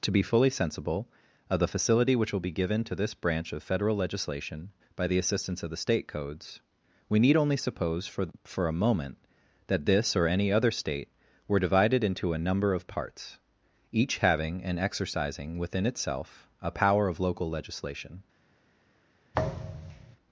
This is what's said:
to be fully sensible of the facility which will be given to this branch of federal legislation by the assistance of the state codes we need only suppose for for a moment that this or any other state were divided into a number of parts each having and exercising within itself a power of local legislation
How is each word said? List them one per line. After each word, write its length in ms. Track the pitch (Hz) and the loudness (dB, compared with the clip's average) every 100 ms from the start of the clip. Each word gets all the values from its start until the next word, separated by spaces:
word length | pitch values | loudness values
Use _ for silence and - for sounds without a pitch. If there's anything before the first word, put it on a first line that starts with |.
to 100 | - | 4
be 120 | 98 | 2
fully 260 | 92 113 131 | 4 4 4
sensible 580 | - 82 - 80 85 120 _ _ _ _ | 2 -4 -2 -4 -4 -6 _ _ _ _
of 120 | 92 | 2
the 80 | 87 | 2
facility 480 | 101 - 113 120 | 2 2 4 4
which 180 | 127 107 | 2 2
will 60 | 98 | -2
be 120 | 87 | -2
given 320 | 82 92 107 | -2 0 0
to 100 | 113 | -2
this 180 | 90 107 | -2 -4
branch 400 | - 87 80 - | -2 0 0 -4
of 80 | 78 | -10
federal 340 | - 92 104 | -4 0 0
legislation 760 | 104 92 101 - 71 - 78 92 _ _ | 0 -2 -2 -6 -6 -8 -10 -12 _ _
by 100 | - | -4
the 140 | 90 92 | 0 2
assistance 420 | 90 101 - 90 | 0 -4 -4 -6
of 80 | 82 | -6
the 80 | 78 | -6
state 300 | - 113 - | 0 0 -2
codes 520 | 78 71 78 - - _ _ _ _ _ | -8 -6 -10 -14 -20 _ _ _ _ _
we 120 | 107 | 4
need 180 | 127 156 | 6 6
only 220 | 147 139 | 2 0
suppose 480 | - - 85 85 - | -2 -2 -2 -2 -4
for 220 | - 90 - | -6 -6 -8
for 240 | - - 85 | -10 -2 0
a 120 | 80 | 2
moment 400 | 107 98 69 - _ _ _ _ - | 2 2 -2 -10 _ _ _ _ -2
that 160 | 95 | 0
this 320 | 73 98 110 95 | 4 2 2 0
or 100 | 82 | 2
any 240 | 92 101 | 2 2
other 220 | 104 120 | 2 2
state 380 | - - 71 - _ _ _ - | 0 -4 -6 -8 _ _ _ 0
were 120 | 101 | 2
divided 420 | 87 95 107 123 | 4 6 6 4
into 300 | 107 90 90 | 2 0 0
a 60 | 80 | 0
number 340 | 85 95 101 | 0 2 2
of 160 | 90 - | 0 -4
parts 520 | - 60 - - - _ _ _ _ _ | -8 -8 -12 -18 -18 _ _ _ _ _
each 260 | 110 135 - | 0 0 2
having 460 | 95 78 80 90 | 2 2 0 -4
and 160 | 90 87 | -4 -2
exercising 760 | 98 - 98 - 73 69 73 85 | -2 -2 -4 -2 -4 -6 -8 -6
within 260 | 87 95 | -4 0
itself 640 | 107 123 - 65 - - _ _ | -2 -2 -6 -4 -8 -16 _ _
a 100 | 87 | -8
power 380 | - 101 101 101 | 2 4 4 2
of 100 | 85 | 0
local 300 | 92 87 82 | -2 -2 -4
legislation 720 | 80 - - 73 73 - 90 _ _ _ _ _ _ _ _ _ _ _ - - - - - - - - - _ | -4 -8 -10 -8 -10 -12 -16 _ _ _ _ _ _ _ _ _ _ _ -2 -2 -4 -10 -12 -14 -18 -20 -20 _